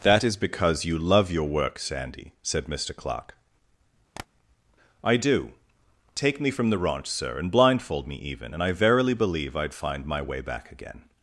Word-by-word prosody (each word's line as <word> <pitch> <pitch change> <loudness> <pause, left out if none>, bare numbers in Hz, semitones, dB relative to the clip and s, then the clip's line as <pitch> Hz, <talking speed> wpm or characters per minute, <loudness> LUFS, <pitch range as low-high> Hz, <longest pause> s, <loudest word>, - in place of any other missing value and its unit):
"That 105 +1 +7
is 115 -4 +2
because 85 -5 0
you 85 -1 -1
love 90 +3 +4
your 80 -3 -1
work, 75 0 -1
Sandy," 65 -2 -7
said - - -2
Mister - - -4
Clark. - - -8 1.6
"I 115 - +5
do. 135 +4 +1 0.6
Take 140 +1 +1
me 140 -2 +1
from 120 -4 +1
the 105 - +2
ranch, 90 0 -2
sir, - - -3
and 90 - -4
blindfold 125 - +4
me 70 - -9
even, 70 0 -10
and 85 - -4
I 90 +1 +1
verily 120 +7 +5
believe 85 - -2
I'd - - -2
find 70 -1 -6
my 75 0 -3
way 70 - -6
back - - -9
again. - - -16
90 Hz, 175 wpm, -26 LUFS, 75-120 Hz, 1.6 s, That